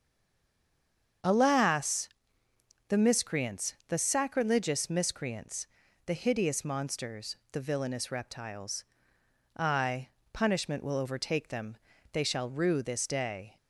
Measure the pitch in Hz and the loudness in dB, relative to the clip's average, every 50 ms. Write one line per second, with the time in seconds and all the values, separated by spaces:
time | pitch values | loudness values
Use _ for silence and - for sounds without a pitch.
0 | _ _ _ _ _ _ _ _ _ _ _ _ _ _ _ _ _ _ _ _ | _ _ _ _ _ _ _ _ _ _ _ _ _ _ _ _ _ _ _ _
1 | _ _ _ _ - 180 202 226 254 277 285 262 226 175 156 151 143 - - - | _ _ _ _ 2 4 6 8 8 8 8 6 6 6 4 2 0 -2 -4 -4
2 | - - - _ _ _ _ _ _ _ _ _ _ _ _ _ _ _ 202 208 | -4 -8 -14 _ _ _ _ _ _ _ _ _ _ _ _ _ _ _ 2 4
3 | 214 233 233 - - - - 151 127 113 101 - - - - _ _ - 170 165 | 6 6 4 4 0 -2 -2 -2 -2 -2 -4 -6 -6 -8 -8 _ _ -4 -2 0
4 | - - - 277 277 269 - 269 233 214 233 233 190 165 143 - - - 165 175 | 0 0 2 0 0 0 0 0 2 4 2 2 2 2 0 0 -2 0 0 0
5 | 170 - - - 143 127 113 107 - - - - - _ _ _ _ _ _ _ | 0 0 -4 -4 -6 -6 -6 -8 -10 -10 -10 -10 -10 _ _ _ _ _ _ _
6 | _ - 170 160 - 240 247 220 190 156 139 - - 151 139 135 139 139 - - | _ -6 -6 -2 0 0 2 2 2 2 0 -2 -4 -4 -4 -2 -2 -4 -6 -8
7 | 131 117 113 107 107 - - _ _ _ - 147 131 147 147 139 135 127 127 120 | -8 -8 -8 -10 -10 -12 -12 _ _ _ -8 -6 -4 -2 -2 -2 -2 -2 -4 -4
8 | - - 135 123 117 _ - 127 117 110 101 104 98 101 - - - _ _ _ | -4 -4 -6 -8 -8 _ -12 -10 -10 -10 -8 -8 -8 -8 -8 -8 -10 _ _ _
9 | _ _ _ _ _ _ _ _ _ _ _ - 165 156 147 139 131 127 127 127 | _ _ _ _ _ _ _ _ _ _ _ -2 0 2 2 2 2 0 -2 -4
10 | 131 _ _ _ _ _ - - 220 214 196 170 - - 147 135 - 139 143 135 | -8 _ _ _ _ _ -4 0 2 2 2 0 -2 -4 -6 -4 -2 -2 -2 -2
11 | 131 127 131 131 - - 165 156 - _ - 117 110 110 113 _ _ _ _ _ | -2 -2 -4 -6 -2 0 -2 -2 -2 _ -8 -8 -6 -8 -12 _ _ _ _ _
12 | _ _ - 156 143 - - 135 127 123 131 143 170 180 170 139 123 123 120 117 | _ _ -2 -2 0 0 0 -2 -2 -2 -2 0 2 4 4 2 0 -2 -4 -4
13 | - - 143 135 127 117 104 95 101 104 - _ _ | -2 -2 -2 -2 -2 -2 -4 -8 -10 -16 -20 _ _